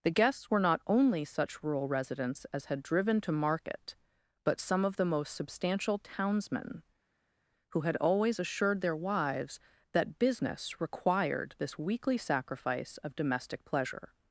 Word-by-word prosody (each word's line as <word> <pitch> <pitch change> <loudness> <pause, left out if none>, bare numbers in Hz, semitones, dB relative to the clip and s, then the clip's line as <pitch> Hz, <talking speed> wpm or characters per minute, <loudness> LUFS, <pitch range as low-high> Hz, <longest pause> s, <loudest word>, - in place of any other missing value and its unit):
The 165 - +4
guests 225 +10 +3
were 215 - +4
not 170 -4 +4
only 230 - +5
such 150 0 -3
rural 140 -2 -1
residents 135 -1 -3
as 140 0 -4
had 140 -2 -4
driven 195 +8 +3
to 190 - -3
market, 155 +1 -1 0.5
but - - +2
some 185 +1 +3
of 195 0 -1
the 185 - +3
most 150 -4 0
substantial 195 +7 -1
townsmen, 200 0 -3 0.9
who 165 - 0
had 165 0 +1
always 215 +6 +3
assured 200 +2 +1
their 170 -3 +1
wives 195 +6 -1 0.3
that - - +1
business 245 -7 0
required 180 +4 0
this - - -5
weekly 235 - 0
sacrifice 135 - -2
of 150 -3 -9
domestic 135 -6 -2
pleasure. - - -3
175 Hz, 145 wpm, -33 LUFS, 150-205 Hz, 0.9 s, only